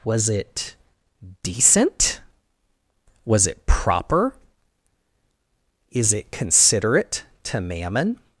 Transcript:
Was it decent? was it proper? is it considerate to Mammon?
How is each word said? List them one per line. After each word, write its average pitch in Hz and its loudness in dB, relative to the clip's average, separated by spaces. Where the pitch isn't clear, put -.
Was 110 -2
it - -6
decent? - 0
was 107 2
it - -12
proper? 156 0
is 110 0
it - -6
considerate - 2
to - -6
Mammon? 92 -4